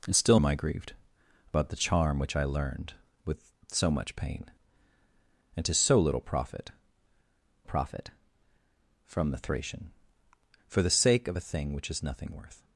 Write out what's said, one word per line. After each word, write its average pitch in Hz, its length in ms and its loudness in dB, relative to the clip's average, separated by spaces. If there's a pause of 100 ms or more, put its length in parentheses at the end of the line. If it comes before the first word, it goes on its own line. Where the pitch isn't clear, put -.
And 95 100 -2
still 117 240 8
am 76 100 8
I 71 100 2
grieved - 380 -6 (560)
about 76 200 2
the - 80 -10
charm 78 420 2
which 67 180 -2
I 73 80 2
learned 71 480 -4 (320)
with - 280 -6 (140)
so - 240 0
much - 240 -4
pain, - 360 -8 (1040)
and 85 80 -4
to 85 80 -2
so 127 260 6
little 71 220 4
profit - 500 -6 (920)
profit, - 460 -4 (920)
from 78 280 -2
the 64 60 -4
Thracian, - 540 -6 (760)
for - 160 0
the 87 80 2
sake - 360 4
of 87 100 -4
a 87 60 -2
thing 71 340 -4
which 71 160 -8
is - 120 -6
nothing - 320 -8
worth. - 280 -16 (140)